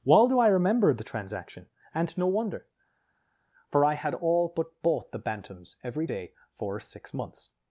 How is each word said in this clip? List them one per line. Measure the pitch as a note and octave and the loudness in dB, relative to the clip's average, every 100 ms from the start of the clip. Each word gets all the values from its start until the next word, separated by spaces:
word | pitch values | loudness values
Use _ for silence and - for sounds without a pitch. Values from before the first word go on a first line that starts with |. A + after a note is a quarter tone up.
Well | B2+ F3 B3 | 6 6 6
do | B3+ | 4
I | A3+ | 4
remember | F#3 F3+ A#3+ F#3+ | 4 4 4 4
the | A#2 | 2
transaction, | A2+ A2+ G2 G2 - - - _ _ | -4 -8 -6 -8 -8 -16 -18 _ _
and | D#3+ E3+ - | -4 -4 0
no | |
wonder, | F3+ G3 A3+ G#2 _ _ _ _ _ _ _ _ _ _ _ | 0 0 -2 -6 _ _ _ _ _ _ _ _ _ _ _
for | C#3+ | 2
I | C#3+ | 4
had | D3 D3+ | 2 -4
all | C#3 E3+ E3+ E3+ E3+ | -2 0 2 0 -2
but | D#3+ _ | -6 _
bought | F3 C#3 - | 0 0 -4
the | A#2+ | -8
bantams | A2 G#2+ - F#2 F2+ - | -6 -6 -10 -16 -16 -12
every | B2+ C3+ | -8 -6
day | D#3+ G#2 F2+ _ _ | -4 -6 -8 _ _
for | - G#2 G2+ | -8 -6 -4
six | - - - | -6 -10 -8
months. | C3+ A2+ - - _ _ | -8 -8 -10 -18 _ _